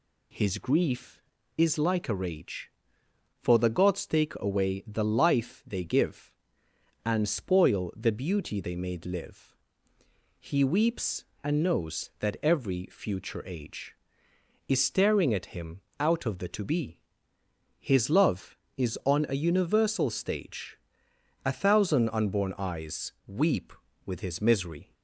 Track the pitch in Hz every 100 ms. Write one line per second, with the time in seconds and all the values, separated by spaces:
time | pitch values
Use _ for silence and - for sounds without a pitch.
0 | _ _ _ - 101 92 - 156 170 123
1 | - - _ _ _ - 165 156 160 185
2 | - 98 92 78 - - - _ _ _
3 | _ _ _ _ - 117 117 117 196 185
4 | - 156 156 - 101 98 95 95 110 107
5 | 107 110 170 131 110 - - 98 87 131
6 | 87 - - _ _ _ _ _ _ _
7 | 110 110 104 - - 190 160 98 90 -
8 | 113 107 147 202 - 101 92 87 90 90
9 | 90 87 71 - _ _ _ _ _ _
10 | _ _ _ _ - 139 135 190 226 233
11 | - - _ _ 147 147 180 127 82 -
12 | - _ 104 - 151 165 113 90 92 -
13 | - 98 - - - 85 76 - - _
14 | _ _ _ _ _ _ - 135 - -
15 | 202 214 156 101 - 90 82 90 _ _
16 | 151 170 120 92 90 - 104 175 139 -
17 | _ _ _ _ _ _ _ _ - 135
18 | - 170 165 92 - _ _ - 120 -
19 | 135 143 151 143 165 180 170 214 220 -
20 | 135 - - 78 - - - - _ _
21 | _ _ _ _ 135 - 196 214 190 139
22 | 113 110 107 101 98 95 95 82 78 -
23 | - _ - 101 165 107 - - _ _
24 | - 90 95 82 110 110 90 78 - _